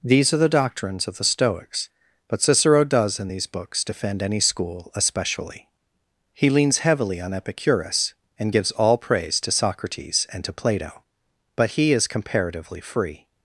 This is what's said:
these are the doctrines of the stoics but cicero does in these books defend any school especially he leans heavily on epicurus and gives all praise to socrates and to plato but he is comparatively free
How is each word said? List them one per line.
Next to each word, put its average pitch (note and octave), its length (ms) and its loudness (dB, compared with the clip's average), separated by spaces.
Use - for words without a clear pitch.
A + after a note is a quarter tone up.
these C3+ 300 4
are D#3+ 40 0
the D#3+ 120 4
doctrines A#2+ 580 -2
of G2 100 -10
the G2 60 -6
stoics - 640 -2
but - 140 -2
cicero D3 420 6
does A#2 360 0
in G2 100 -6
these F#2 180 -6
books - 380 -8
defend G2+ 380 -4
any G2+ 180 -2
school F2 560 -4
especially - 720 -4
he C#3+ 180 4
leans C#3+ 300 4
heavily A#2 400 0
on F2+ 140 -6
epicurus - 800 -2
and G#2+ 160 -2
gives G2+ 220 2
all A2+ 260 4
praise F2 420 -2
to - 100 -6
socrates - 800 -2
and - 140 -10
to - 80 -8
plato F#2 500 -4
but A2+ 160 2
he D#3 220 2
is A#2 140 2
comparatively F2 720 -4
free F2 500 -6